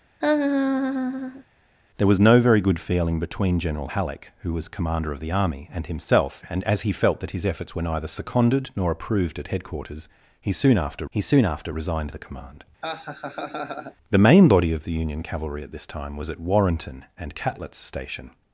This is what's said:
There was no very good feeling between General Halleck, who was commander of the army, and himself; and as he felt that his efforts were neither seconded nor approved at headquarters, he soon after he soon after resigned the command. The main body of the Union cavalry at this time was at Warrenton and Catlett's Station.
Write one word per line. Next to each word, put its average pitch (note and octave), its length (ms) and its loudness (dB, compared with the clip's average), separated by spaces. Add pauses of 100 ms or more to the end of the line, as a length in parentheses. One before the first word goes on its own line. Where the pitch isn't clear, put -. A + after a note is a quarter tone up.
(2000)
There G2+ 80 4
was G2 120 4
no A2+ 200 8
very A#2 200 6
good F#2 200 2
feeling E2+ 400 0
between F2+ 400 -2
General D2+ 300 -4
Halleck, D2+ 520 -6
who E2+ 140 -6
was E2 160 -4
commander E2 420 -2
of C#2 80 -8
the D#2+ 140 -6
army, D#2+ 400 -2
and D#2+ 140 -4
himself; D#2+ 600 0
and F2 140 -2
as G#2 200 0
he G2+ 100 -2
felt F#2 260 2
that - 140 -8
his F2 120 -4
efforts F2+ 300 -4
were E2+ 80 -4
neither D#2+ 240 -2
seconded B2 680 0
nor F2 160 0
approved F2+ 480 -2
at - 80 -10
headquarters, D#2+ 600 -8 (320)
he G2 120 -2
soon B2 260 4
after D#2 320 -4
he G#2+ 120 -2
soon C3+ 240 4
after D#2+ 240 -4
resigned D#2 400 -4
the - 140 -14
command. C2+ 400 -16 (1500)
The G2+ 160 6
main E3 240 10
body F2 240 4
of D#2 100 -6
the F2 80 -6
Union D#2+ 300 -4
cavalry D2+ 420 -8
at - 80 -14
this D2 140 -10
time D2 320 -10
was D2+ 100 -6
at E2 140 -8
Warrenton E2+ 640 0 (100)
and D#2 180 -10
Catlett's - 440 -8
Station. - 540 -8 (220)